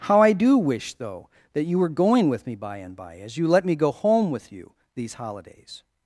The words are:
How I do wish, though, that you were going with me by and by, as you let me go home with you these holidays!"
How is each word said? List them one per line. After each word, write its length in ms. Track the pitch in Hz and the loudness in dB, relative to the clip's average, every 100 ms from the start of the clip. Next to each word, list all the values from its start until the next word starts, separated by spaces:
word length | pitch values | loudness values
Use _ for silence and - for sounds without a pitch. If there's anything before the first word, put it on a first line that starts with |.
How 180 | - 208 | 4 6
I 140 | 214 | 6
do 240 | 196 240 277 | 4 4 4
wish, 380 | 156 117 - | 2 -2 -6
though, 340 | - 113 90 - _ _ | -12 -12 -12 -18 _ _
that 120 | 147 | -6
you 120 | 160 180 | -2 0
were 120 | 175 | 0
going 380 | 147 190 247 165 | 2 2 4 2
with 200 | 120 - | -2 -8
me 80 | |
by 220 | 107 104 101 | -10 -12 -12
and 180 | 92 | -14
by, 240 | 95 90 85 | -16 -18 -16
as 180 | 104 117 | -14 -6
you 100 | 165 | 2
let 180 | 180 | 2
me 100 | 185 | 2
go 160 | 151 151 | 0 0
home 400 | - 208 226 202 | 0 0 2 0
with 200 | 123 - | -4 -10
you 220 | 95 - _ _ | -20 -20 _ _
these 180 | - 117 | -12 -10
holidays!" 720 | - 117 101 87 - - - _ _ | -10 -12 -12 -16 -20 -20 -20 _ _